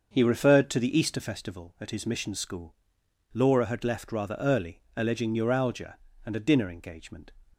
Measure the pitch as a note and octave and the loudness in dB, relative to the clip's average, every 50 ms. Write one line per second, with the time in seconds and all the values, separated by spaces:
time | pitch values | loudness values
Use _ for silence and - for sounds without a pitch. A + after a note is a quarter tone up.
0 | _ _ - C3+ A#2+ A#2+ A#2 - - C#3+ C#3+ C#3 C#3 C#3 - C3+ A#2 B2+ C#3 D#3+ | _ _ 2 4 4 4 4 4 6 8 8 8 6 4 -2 0 0 2 2 2
1 | D#3+ - - - - - G2+ - - G#2+ F#2 F#2 E2+ E2+ _ _ G#2+ - A#2 G2+ | 0 0 -4 -6 -8 -8 -10 -8 -10 -12 -12 -12 -16 -18 _ _ -10 -8 -8 -6
2 | - A2 A2+ - - A2+ G2 - - - G2+ F2 E2+ E2 _ _ _ _ _ _ | -4 -4 -4 -4 -4 -6 -6 -8 -8 -8 -8 -10 -10 -14 _ _ _ _ _ _
3 | _ _ _ _ _ _ - A2 B2+ C3+ C3+ B2+ A#2 G#2 A#2+ G#2+ - A#2+ A2+ - | _ _ _ _ _ _ -2 0 2 4 4 2 2 0 -4 -4 -2 -4 -4 -4
4 | - - A2+ G#2+ G2+ F#2 - - C#3 C#3 C#3 A2+ F2 E2+ E2 _ _ _ _ A#2 | -8 -8 -6 -6 -4 -6 -6 -2 0 2 2 2 0 -6 -14 _ _ _ _ -4
5 | A2+ A2+ A#2 A2+ A#2+ A2 A2 A2+ A2 A#2 B2+ C3 C3 B2 A2 - E2+ E2 - _ | -2 -2 -2 -2 -2 -2 -2 0 0 0 0 0 0 -2 -4 -6 -12 -14 -16 _
6 | - - _ - - A2 G#2 A2+ G#2+ D3 D3 C3 G#2 F2+ E2+ E2+ - F#2 E2 E2 | -20 -20 _ -16 -12 -8 -8 -4 2 4 4 4 4 0 -8 -12 -14 -14 -16 -16
7 | - - - - - - - - - _ _ | -16 -16 -18 -18 -18 -20 -20 -20 -20 _ _